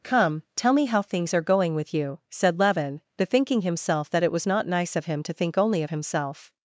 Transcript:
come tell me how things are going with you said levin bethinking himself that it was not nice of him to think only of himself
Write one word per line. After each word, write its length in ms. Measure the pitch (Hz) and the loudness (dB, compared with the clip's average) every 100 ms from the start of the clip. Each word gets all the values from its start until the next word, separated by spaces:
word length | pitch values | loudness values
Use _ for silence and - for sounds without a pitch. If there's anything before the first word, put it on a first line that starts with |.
come 380 | - 247 175 156 _ | 2 2 2 0 _
tell 180 | - 240 | -2 2
me 120 | 277 | 2
how 180 | 277 220 | 2 0
things 300 | - 180 170 | 0 -4 0
are 100 | 175 | -2
going 320 | 165 190 175 | 2 2 2
with 180 | 156 151 | -2 -2
you 280 | 156 143 139 _ | -2 -4 -8 _
said 260 | - 185 170 | 0 0 4
levin 440 | 202 175 143 143 _ - | 2 2 -2 -8 _ -6
bethinking 440 | 190 254 269 247 | 0 2 2 0
himself 480 | 180 170 - 156 151 | 0 -2 0 -2 0
that 140 | 170 | 0
it 80 | 170 | 0
was 160 | 165 196 | 0 0
not 200 | 202 170 | -2 0
nice 280 | 180 175 | -2 -2
of 100 | 170 | -4
him 160 | 170 147 | -4 -6
to 100 | 151 | -6
think 260 | 165 170 175 | -4 -2 2
only 240 | 214 190 | 2 0
of 80 | 151 | -2
himself 640 | 151 151 160 143 143 - _ | -4 -4 -4 -4 -10 -20 _